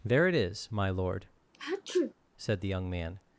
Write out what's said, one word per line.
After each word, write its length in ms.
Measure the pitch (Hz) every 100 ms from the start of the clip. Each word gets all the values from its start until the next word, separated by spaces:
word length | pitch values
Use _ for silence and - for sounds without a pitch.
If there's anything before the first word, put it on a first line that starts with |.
"There 240 | 104 127 180
it 60 |
is, 340 | 170 90 104 -
my 200 | 107 98
lord," 360 | 92 92 92 - _ _ _ - 392 - 370 262 _ _ -
said 220 | - 101
the 80 | 95
young 220 | 92 92
man. 300 | 90 82 95 _